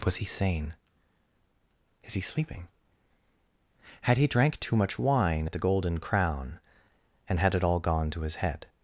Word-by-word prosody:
Was 90 - +4
he 110 - -5
sane 85 -5 0 1.3
is - - 0
he 95 - -1
sleeping? 100 - -4 1.3
Had 125 0 +4
he 145 +2 +5
drank 140 +3 +3
too - - -1
much 100 -3 +1
wine 100 - +2
at 80 - -4
the - - -6
Golden 95 -3 0
Crown, 80 - -2 0.7
and 90 - -1
had 95 +2 +3
it 90 - 0
all 85 0 +3
gone 80 -2 -1
to 80 - -7
his 80 +1 -3
head? - - -4
90 Hz, 165 wpm, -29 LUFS, 80-105 Hz, 1.3 s, he